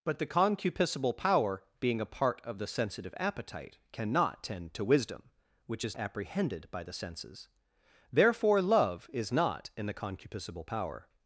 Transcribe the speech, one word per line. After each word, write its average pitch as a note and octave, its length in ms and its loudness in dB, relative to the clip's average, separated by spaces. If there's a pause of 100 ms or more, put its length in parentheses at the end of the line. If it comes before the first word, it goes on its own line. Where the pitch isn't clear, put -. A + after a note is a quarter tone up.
But D3+ 140 -2
the D#3 80 -2
concupiscible E3+ 880 2
power, A#2 480 2 (160)
being A#2 220 2
a A2 40 0
part - 380 0
of G2 140 -6
the G2+ 100 -4
sensitive G2+ 500 -4
appetite, G2+ 600 -6 (140)
cannot A#2 520 0
tend F2 300 -8
to - 100 -4
wisdom, A2 460 2 (380)
which A2+ 180 -6
is A2 140 -6
apprehended G#2 760 -4
by F2+ 120 -6
the F2+ 100 -10
senses. - 560 -10 (640)
Therefore G#3 500 6
love F3+ 520 2
is A2+ 180 -2
not C3 460 0
in G#2+ 100 -4
the G#2 60 -2
concupiscible F#2 720 -8
power. E2+ 440 -4 (160)